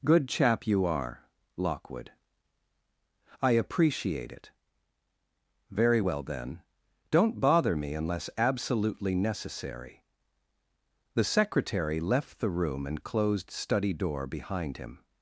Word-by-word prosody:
"Good 155 0 +6
chap 120 -4 +3
you 100 -4 +3
are, 70 -8 -3 0.3
Lockwood. 90 -4 -5 1.3
I 130 - +4
appreciate 120 - +1
it. - - -17 1.2
Very 115 +3 +4
well, 80 -8 -1
then, 70 +3 -7 0.5
don't 220 +9 +4
bother 140 - +5
me 75 -1 -4
unless 80 +2 -3
absolutely 115 -5 0
necessary." 90 - -4 1.1
The - - +4
secretary 80 +1 +1
left 125 - -1
the 110 - 0
room 75 -6 -2
and 75 +1 -6
closed 105 -4 0
study 100 -1 0
door 75 -5 -3
behind 80 0 -6
him. - - -13
95 Hz, 110 wpm, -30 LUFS, 75-115 Hz, 1.3 s, Good